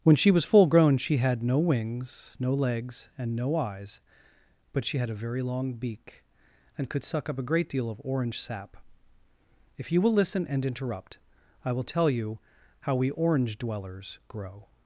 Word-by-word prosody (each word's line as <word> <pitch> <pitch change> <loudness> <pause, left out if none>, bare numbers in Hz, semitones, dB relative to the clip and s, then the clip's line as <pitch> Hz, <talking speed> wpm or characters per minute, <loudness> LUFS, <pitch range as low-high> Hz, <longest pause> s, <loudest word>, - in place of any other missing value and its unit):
When 155 -1 +9
she 200 +8 +7
was 175 -5 +4
full 205 -3 +9
grown 155 -4 +7
she 140 +3 0
had 125 -2 +1
no 125 +4 +2
wings, 125 -6 -2
no 130 +1 0
legs, 125 -2 -3
and 115 -3 -4
no 130 +7 -1
eyes, 100 -9 -5 0.7
but 140 - -1
she 140 +5 -2
had 120 -3 -2
a - - -6
very 115 +4 -4
long 130 +1 -3
beak, 120 -1 -10 0.5
and 135 -3 -5
could 140 -3 -4
suck 150 +1 -3
up - - -4
a 135 - -4
great 165 +5 0
deal 130 -4 -2
of 110 +4 -9
orange 130 -4 -3
sap. - - -8 1.0
If - - -10
you 175 +1 +4
will 230 +3 +4
listen 195 -3 +2
and 135 -2 -2
interrupt, 125 -6 -6 0.4
I 125 - -2
will 125 +1 -2
tell 165 +5 +2
you 110 -4 -3 0.4
how 140 - -1
we 130 +1 +1
Orange 140 -9 0
dwellers 95 -4 -8
grow. 100 -1 -12
130 Hz, 185 wpm, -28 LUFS, 115-145 Hz, 1.0 s, When